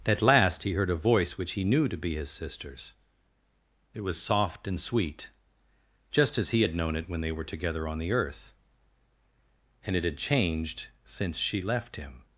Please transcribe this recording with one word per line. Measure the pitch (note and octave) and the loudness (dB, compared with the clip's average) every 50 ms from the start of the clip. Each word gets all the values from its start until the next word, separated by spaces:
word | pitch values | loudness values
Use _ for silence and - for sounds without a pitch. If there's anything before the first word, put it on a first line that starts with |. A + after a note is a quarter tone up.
| - | 2
At | - G#2+ - | 2 2 4
last | G#2+ B2 C#3 C3 G2+ F2+ E2 - - | 6 8 8 8 6 6 2 0 -4
he | - - | -2 0
heard | F#2+ G2 F2+ | 2 2 2
a | F2 | 0
voice | D#2+ D#2+ A#2 A#2+ G2+ F2 - - | 2 4 4 4 4 4 2 -2
which | - F#2 - - | -4 -6 -4 -2
he | G#2 F#2+ | -2 2
knew | G2 B2 D#3 D3+ | 2 2 2 2
to | B2 - | 0 -2
be | D#2+ E2+ E2+ D#2 | -4 -4 -4 -2
his | D2+ D2 D2 | -4 -4 -6
sister's. | - - D#2+ D2 - - - C#2+ B1+ B1+ - - - _ _ _ _ _ _ _ _ _ _ _ _ _ _ _ _ _ _ _ _ | -8 -8 -8 -10 -10 -10 -12 -14 -12 -14 -16 -16 -18 _ _ _ _ _ _ _ _ _ _ _ _ _ _ _ _ _ _ _ _
It | A2+ | -6
was | G#2 F#2+ E2+ - | -4 -2 -2 -2
soft | - - G#2+ G#2 G#2 F2 - - - | 0 2 2 2 2 0 -2 -8 -6
and | G2 F#2 E2+ | -4 -2 -2
sweet, | - - B2 A#2 F#2 D2+ D2 - - - _ _ _ _ _ _ _ _ _ _ _ _ _ _ _ _ | -2 0 2 0 0 0 -4 -10 -14 -16 _ _ _ _ _ _ _ _ _ _ _ _ _ _ _ _
just | - D3 D3 - - | 2 4 4 4 2
as | - G2 - | -2 0 2
he | - A2+ | 4 2
had | G#2+ F2 E2 | 2 2 2
known | E2+ E2 D#2+ D#2 | 0 -2 0 -2
it | D#2+ E2+ F2 | -2 -4 -4
when | F2 E2 | -4 -4
they | D#2+ D#2+ | -2 -4
were | D#2+ D#2+ E2 | -4 -4 -6
together | - - D#2+ E2+ E2+ D#2 D#2+ D#2+ | -8 -8 -4 -4 -4 -2 -2 -4
on | D#2+ D#2+ D#2+ | -4 -4 -4
the | D#2+ F2 | -2 -2
earth, | A2 B2 F2+ C#2+ - - - - _ _ _ _ _ _ _ _ _ _ _ _ _ _ _ _ _ _ _ _ _ _ _ _ _ _ - | 0 0 -2 -4 -6 -14 -20 -20 _ _ _ _ _ _ _ _ _ _ _ _ _ _ _ _ _ _ _ _ _ _ _ _ _ _ -6
and | - F#2+ | -2 0
it | F2+ E2 | 0 0
had | F2 D2+ | 0 -2
changed | D2+ - - C#3+ C3+ G2 E2+ D#2+ D#2+ D#2+ D#2+ - - - - _ _ _ | -4 -2 0 2 2 2 2 0 -2 -4 -6 -8 -10 -14 -16 _ _ _
since | - - - G2+ F2+ D#2+ | -16 -6 -4 -4 -4 -2
she | - - - - G2 | -2 -4 -2 -2 -4
left | F2+ G2+ A#2+ A#2+ - - - | -2 -2 -2 -4 -4 -8 -12
him. | - D2+ C#2 B1+ B1 - _ _ | -12 -12 -12 -14 -18 -20 _ _